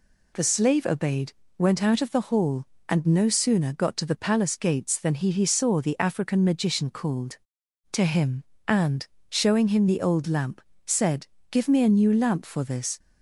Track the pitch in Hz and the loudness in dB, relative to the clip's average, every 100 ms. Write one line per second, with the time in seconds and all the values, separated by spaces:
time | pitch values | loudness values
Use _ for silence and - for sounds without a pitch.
0 | _ _ _ - 160 - 226 294 - 147 | _ _ _ -4 -2 2 2 2 0 -2
1 | 151 135 135 _ - - 185 185 208 226 | -2 -2 -4 _ -20 0 2 2 2 0
2 | 262 262 - 226 160 135 - - - 170 | 0 -2 0 0 0 -2 -8 -18 -2 0
3 | 165 170 220 - - 214 135 143 170 - | 2 2 2 0 0 0 0 -2 -4 -4
4 | 160 160 - 220 190 - 185 139 - - | -6 -4 -2 0 0 -2 -2 -2 -2 -4
5 | 165 143 190 180 190 - 254 175 147 147 | -2 0 -2 0 0 0 0 0 0 -2
6 | 185 - 190 196 185 170 190 - 139 - | -2 -2 -2 2 2 0 -2 -2 -6 -4
7 | 160 131 127 - _ _ _ _ _ - | -4 -4 -6 -12 _ _ _ _ _ -2
8 | 175 165 139 127 - - - 214 160 135 | 0 2 0 -2 -10 -10 -2 0 0 -2
9 | - - _ - 214 220 214 208 196 190 | -8 -20 _ -2 2 2 2 2 2 2
10 | 180 170 156 156 135 - _ - - - | 0 0 0 -2 -4 -8 _ -20 -6 -2
11 | 190 143 - - _ 247 247 277 240 202 | 0 -2 -6 -20 _ -2 2 4 4 4
12 | 208 220 247 180 - 151 131 127 - - | 4 2 0 -2 -4 -6 -4 -6 -6 -10
13 | _ _ | _ _